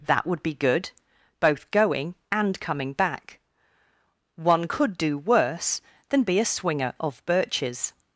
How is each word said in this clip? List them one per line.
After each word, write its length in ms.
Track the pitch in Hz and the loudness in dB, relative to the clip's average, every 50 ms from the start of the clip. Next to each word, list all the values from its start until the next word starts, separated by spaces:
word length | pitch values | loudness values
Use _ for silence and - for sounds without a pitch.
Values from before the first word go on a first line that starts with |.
| - | 2
That 200 | - 143 123 - | 2 2 2 2
would 180 | 175 180 156 - | 0 -4 -2 -2
be 100 | 165 147 | -6 -4
good 360 | - 143 127 127 170 185 - _ _ _ _ _ _ _ _ _ _ | 2 2 2 2 2 0 -4 _ _ _ _ _ _ _ _ _ _
both 300 | - 156 147 - - _ | 2 2 2 2 -6 _
going 420 | - 208 220 190 143 131 143 170 175 _ _ _ | 2 4 4 4 2 -2 -4 -6 -10 _ _ _
and 280 | 202 214 208 196 190 - | -2 0 0 0 -2 -2
coming 340 | - - 151 143 131 135 139 | -4 -4 -4 -4 -4 -4 0
back. 460 | - 190 170 143 - _ - - _ _ _ _ _ _ _ _ _ _ _ _ _ _ _ _ _ _ _ _ | 0 0 0 0 -8 _ -20 -20 _ _ _ _ _ _ _ _ _ _ _ _ _ _ _ _ _ _ _ _
One 320 | - 160 175 170 165 170 | -2 2 2 4 4 2
could 340 | 165 - - 294 240 185 - | -4 -2 0 0 -2 0 -2
do 200 | 165 151 147 143 | -2 -2 -2 -4
worse 640 | 147 190 240 202 131 127 156 175 - - - - _ _ _ _ _ _ | 0 2 4 4 4 2 -2 -6 -6 -6 -6 -6 _ _ _ _ _ _
than 140 | - 277 233 | 0 0 2
be 160 | 190 180 190 | 2 2 0
a 60 | 226 | 0
swinger 480 | - - - - 175 156 143 131 123 - _ | 0 -4 -4 -2 -2 -2 0 -2 -4 -4 _
of 220 | - 151 135 - _ | -6 -6 -6 -6 _
birches. 680 | - 175 185 - - - - 139 123 123 - - - _ _ _ _ _ | 0 0 0 0 -2 -4 -4 -4 -6 -6 -6 -8 -10 _ _ _ _ _